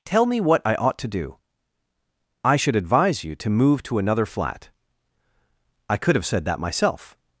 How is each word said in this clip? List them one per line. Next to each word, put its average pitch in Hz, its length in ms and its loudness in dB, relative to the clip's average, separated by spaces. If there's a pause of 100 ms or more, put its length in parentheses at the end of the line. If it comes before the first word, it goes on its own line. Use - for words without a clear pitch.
Tell 226 200 2
me 240 160 -2
what 160 240 2
I 110 100 2
ought - 240 0
to - 80 -8
do."" 87 300 -6 (1040)
I 131 120 4
should 139 200 0
advise 123 480 2
you 78 120 -8
to - 140 -6
move 131 340 2
to 113 160 -2
another 107 260 0
flat."" - 440 -8 (1200)
I - 80 0
could - 180 0
have 101 100 -2
said 90 200 -2
that 85 140 -4
myself." 85 560 -4 (240)